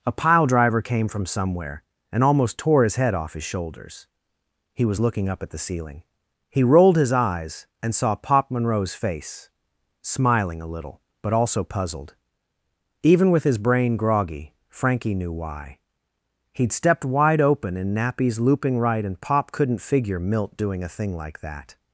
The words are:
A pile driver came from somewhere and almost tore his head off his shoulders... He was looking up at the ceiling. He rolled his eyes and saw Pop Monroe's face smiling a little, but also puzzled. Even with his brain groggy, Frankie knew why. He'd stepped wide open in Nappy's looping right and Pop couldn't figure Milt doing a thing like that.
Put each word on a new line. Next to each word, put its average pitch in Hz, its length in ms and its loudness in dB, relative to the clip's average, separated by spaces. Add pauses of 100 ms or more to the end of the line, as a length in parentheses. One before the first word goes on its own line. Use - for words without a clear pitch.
A 120 80 -2
pile 165 360 2
driver 120 340 4
came 113 260 -2
from 101 200 -6
somewhere 87 560 -6 (280)
and 113 120 0
almost 139 340 2
tore 151 260 4
his 107 120 0
head 123 180 0
off 80 200 -6
his 76 100 -10
shoulders... - 640 -10 (680)
He 123 120 0
was 104 160 0
looking 110 280 0
up 95 140 -6
at 87 80 -10
the - 80 -10
ceiling. 80 460 -8 (440)
He 135 140 0
rolled 165 340 8
his 135 160 2
eyes 92 540 -2 (160)
and 113 120 -4
saw 113 200 0
Pop - 380 2
Monroe's 117 420 0
face - 560 -8 (500)
smiling 107 640 0
a 82 60 -10
little, 78 340 -10 (220)
but 104 100 0
also 113 300 0
puzzled. 80 500 -8 (880)
Even 180 300 6
with 160 120 2
his 131 140 2
brain 120 380 2
groggy, 101 580 -2 (160)
Frankie 120 460 -2
knew 90 160 -4
why. 73 480 -10 (720)
He'd 120 200 -2
stepped - 320 0
wide 151 380 2
open 139 340 0
in 98 200 -2
Nappy's 120 440 -2
looping 131 380 2
right 113 260 0
and 95 160 -6
Pop 143 300 -2
couldn't 123 320 -2
figure 104 380 0
Milt 104 360 -2
doing 98 280 -2
a 87 100 -10
thing 101 220 -4
like 78 240 -10
that. 73 360 -14 (180)